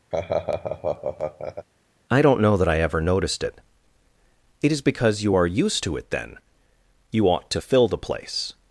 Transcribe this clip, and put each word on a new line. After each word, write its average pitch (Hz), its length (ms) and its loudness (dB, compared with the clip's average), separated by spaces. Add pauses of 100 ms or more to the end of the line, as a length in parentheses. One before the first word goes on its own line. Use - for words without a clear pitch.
(2000)
"I 131 120 4
don't 135 180 4
know 107 160 4
that 87 120 2
I 80 120 2
ever 80 200 0
noticed 87 440 -2
it." 62 160 -8 (1000)
"It 151 100 2
is 143 100 -4
because 110 400 0
you 101 140 2
are 90 120 4
used 135 380 -2
to 78 120 -4
it, - 140 -10
then. 58 240 -8 (760)
You 107 180 2
ought 87 220 0
to 82 100 -2
fill 123 300 4
the 87 100 -2
place." - 560 -8 (160)